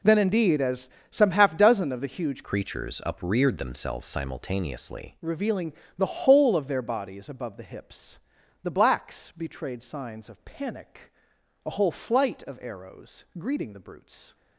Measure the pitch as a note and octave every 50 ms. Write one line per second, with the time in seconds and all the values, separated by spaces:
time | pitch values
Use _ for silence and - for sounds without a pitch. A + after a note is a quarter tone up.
0 | - G#3 G#3+ G#3+ G3+ F#3 F3 A#3 A3+ F#3+ D#3 C#3 C3+ B2+ B2+ B2+ - - - -
1 | _ _ - - G#3+ F#3+ E3 G3+ G#3 F#3+ D#3+ D#3+ G3+ A3 A#3+ G3 F#3 C#3+ B2+ B2
2 | C3 C3+ - - F3 C#3+ C3 - - - - G2+ G2 - - A#1+ A1+ A1+ - -
3 | - E2+ E2 - F2+ F2 G#2 B2 C#3 C3+ F#2 - - B1+ B1 - - C2 A#1+ A#1+
4 | - - - C#2+ C#2 C2+ C2 B1 - - F#2+ G2 F#2 D2 B1 A#1 - - A#1 A1
5 | - - - _ - E3 E3 D3+ G3+ A3 G#3+ F#3+ E3+ D#3+ - - - - _ -
6 | F#3+ - - - - C4 C4+ D4 C#4+ B3+ G3 D#3 C#3 C3 C#3 C3 A#2+ A2 A#2 G#2+
7 | G2 G2 F#2+ G2 - - C3+ A#2+ C3 A#2 G2 A#2+ A2 - - F#2 - _ - -
8 | - - - - _ _ _ _ _ _ _ _ - F3+ C3+ F#3 G#3+ C4 - -
9 | - - - - - - _ D#3+ E3 D3 - - E3 C#3 B2 A#2+ - - - D3
10 | C3 A#2 A2 A2 A2 - G#2 _ _ - - - C#4+ B3+ D3+ G2+ - _ _ -
11 | - _ _ _ _ _ _ _ _ _ _ _ _ - - - G3+ F3 - -
12 | - - A3+ C4 C#4 B3 E3 - - - C3 - - B2 G#2 F#2 F#2 F#2 - -
13 | - - - - _ _ _ F3 D#3+ A#3+ C#4+ A#3+ D#3 A2 G2 G2 F#2+ G#2 E2+ C#2
14 | _ _ - - - - _ _ _ _ _